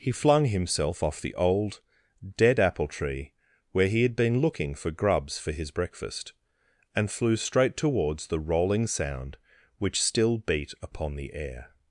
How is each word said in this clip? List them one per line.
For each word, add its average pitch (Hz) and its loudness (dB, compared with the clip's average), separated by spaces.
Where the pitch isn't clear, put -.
He 127 0
flung 147 4
himself 90 0
off 76 -2
the - -6
old, 95 0
dead 120 4
apple 85 2
tree 69 -6
where 92 4
he 113 2
had 123 2
been 117 2
looking 80 -2
for - -6
grubs 80 0
for - -6
his 76 -6
breakfast - -6
and 107 0
flew 117 2
straight 127 0
towards 87 0
the 82 -2
rolling 90 2
sound 69 -6
which - -2
still 113 2
beat 76 -4
upon 73 -6
the 69 -8
air. 65 -10